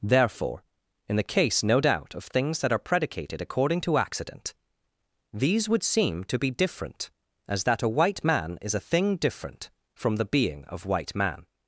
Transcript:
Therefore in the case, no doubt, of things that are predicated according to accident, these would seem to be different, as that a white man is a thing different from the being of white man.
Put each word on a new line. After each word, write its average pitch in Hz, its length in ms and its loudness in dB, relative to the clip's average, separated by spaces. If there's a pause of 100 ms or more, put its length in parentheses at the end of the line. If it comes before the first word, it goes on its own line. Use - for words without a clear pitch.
Therefore 107 600 2 (460)
in 104 80 2
the 107 240 2
case, 139 200 2
no 113 200 4
doubt, 123 340 0
of 87 80 -8
things 143 380 -2
that 123 100 0
are 110 80 2
predicated 90 640 -2
according 147 400 0
to 160 160 2
accident, - 560 -4 (800)
these 180 340 2
would 220 160 2
seem 95 420 0
to 123 140 -2
be 131 120 0
different, - 600 -4 (380)
as 98 160 -2
that 120 180 2
a 117 60 2
white 160 340 2
man 90 380 0
is 110 120 -4
a 104 60 0
thing 185 400 0
different - 540 -4 (240)
from 107 220 0
the 107 80 0
being 85 400 0
of - 200 -10
white 92 300 -2
man. 85 340 -2 (200)